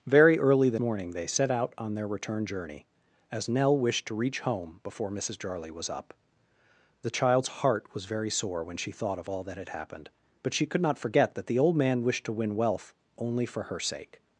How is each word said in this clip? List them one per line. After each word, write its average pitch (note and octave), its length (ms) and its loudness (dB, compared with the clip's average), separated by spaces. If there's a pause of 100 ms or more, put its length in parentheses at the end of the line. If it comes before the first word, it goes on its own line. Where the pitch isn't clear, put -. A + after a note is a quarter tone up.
Very D#3 320 8
early C3+ 320 6
the A2 80 -2
morning G#2 320 -2
they F2 160 -6
set C3+ 240 0
out A#2+ 260 -2
on G#2+ 180 -6
their G#2+ 120 -4
return G#2+ 380 -4
journey, F2 400 -8 (440)
as A2 200 -6
Nell C#3 280 4
wished A#2+ 300 0
to A2 80 -6
reach B2 260 -2
home F2 420 -4
before G2 280 -6
Missus G2+ 240 -6
Jarley F2 340 -8
was D#2+ 200 -8
up. C#2 240 -10 (880)
The A#2 100 -4
child's B2+ 480 2
heart A#2+ 340 0
was F#2+ 120 -8
very A2 240 -2
sore F2+ 340 -4
when F2 140 -8
she - 140 -8
thought G2 280 -4
of F2+ 80 -10
all F#2+ 160 -4
that F#2 140 -8
had F2+ 120 -10
happened, D#2 400 -10 (340)
but C3 100 -2
she - 120 0
could F3+ 160 -2
not D3+ 160 2
forget A#2+ 380 4
that G2 120 -8
the A#2+ 120 2
old E3 160 6
man C3 280 2
wished A#2+ 220 0
to A#2 60 -4
win G#2+ 240 -2
wealth G#2+ 380 -2 (240)
only A#2+ 280 -2
for A2 180 -8
her F2 160 -8
sake. - 420 -8 (180)